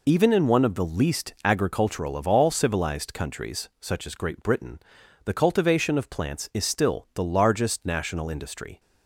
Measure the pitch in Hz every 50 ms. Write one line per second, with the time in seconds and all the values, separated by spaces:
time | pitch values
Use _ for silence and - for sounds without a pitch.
0 | _ 139 160 175 214 233 226 196 160 123 117 123 131 120 90 98 92 82 80 92
1 | 135 170 156 - - - - _ - 101 107 92 101 90 - - 107 107 - -
2 | 82 71 69 73 76 90 101 123 147 165 - - - 123 104 95 85 76 73 73
3 | - - - - 92 73 - - 57 57 - - - - _ _ - - 92 -
4 | - - - - - 85 76 - _ 104 123 - - 62 60 - _ _ - -
5 | - _ _ _ _ - 98 - 151 175 - 196 165 170 165 160 - - 151 143
6 | 127 _ - - 82 71 71 - - - - 107 - - - - 156 120 71 -
7 | - _ _ - 92 85 85 117 110 113 107 104 117 110 - - _ 92 85 82
8 | 78 - - 82 80 82 78 73 - - - - - - 82 _ _ _ _ _
9 | _